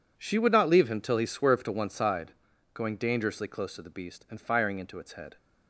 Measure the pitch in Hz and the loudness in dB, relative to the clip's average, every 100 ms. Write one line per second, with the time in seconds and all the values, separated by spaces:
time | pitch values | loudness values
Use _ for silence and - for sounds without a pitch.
0 | _ _ - 214 233 220 160 175 127 110 | _ _ -2 0 4 4 6 6 6 -2
1 | - 113 113 - 139 123 - 104 101 - | 0 0 0 2 4 4 2 -2 -4 0
2 | 110 90 80 _ _ _ _ - 113 104 | 0 0 -6 _ _ _ _ -6 -4 -2
3 | 117 120 107 - 104 - 95 - 87 95 | 0 0 0 -4 -8 -6 -6 -8 -14 -12
4 | 90 - _ 110 - 117 104 95 92 92 | -12 -12 _ -14 -2 0 0 -4 -8 -12
5 | - - 76 - _ _ | -14 -16 -16 -20 _ _